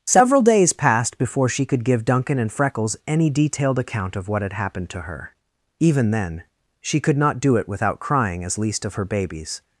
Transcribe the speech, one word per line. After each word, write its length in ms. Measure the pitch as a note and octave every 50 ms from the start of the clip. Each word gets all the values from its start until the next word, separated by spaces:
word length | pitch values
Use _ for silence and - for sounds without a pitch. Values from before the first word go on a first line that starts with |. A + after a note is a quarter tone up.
| _
Several 360 | - - - B3 B3 C#4 C#4
days 320 | A3 A#3 A3+ G#3 F3+ D#3+ -
passed 440 | - D3 C3+ A2+ A2+ A#2+ - -
before 300 | _ C3 - - C#3 C3
she 180 | A#2+ - - C3+
could 200 | - C#3 B2 A2
give 180 | B2+ B2+ A#2 A2+
Duncan 360 | C3+ B2+ B2+ B2+ - C#3+ C3
and 120 | A2+ G#2+
Freckles 460 | - - C#3+ C3+ _ A2+ A2 A2 - - _
any 220 | - D#3 D#3+ D#3+ D#3
detailed 500 | C3+ C#3+ D3+ C#3+ - - C#3+ C3+ C3 B2+
account 360 | B2 - - A2 F#2+ F#2 -
of 120 | G2+ F#2
what 140 | G2 G#2+ G#2
had 120 | G2+ F#2+ G2
happened 360 | A2 G#2 G2 - F#2+ F2+ -
to 120 | - F2+
her, 340 | E2+ E2+ E2 C2+ - - _ _ _ _ _ _ _ _ _ _
even 320 | D#3 E3 D3 C#3 A#2 G#2
then 320 | A2 A2 G2 E2+ D#2+ E2 - _ _ _ _ _ _ _
she 180 | - - - D3
could 180 | - E3 D3
not 220 | C#3 D3 D3 A#2+ B2
do 160 | C#3 C#3 B2
it 120 | G#2+ -
without 320 | - G2+ F#2+ A2+ G2+ F2 -
crying 440 | - - D3 C3+ A#2+ G2 F2 F2+ F2
as 140 | F#2 -
least 260 | G#2 G#2+ A2 G2+ - -
of 120 | G#2 -
her 100 | - G2
babies. 560 | G2 A2 G2+ F#2+ E2+ E2 D#2+ D#2 - - - _ _ _ _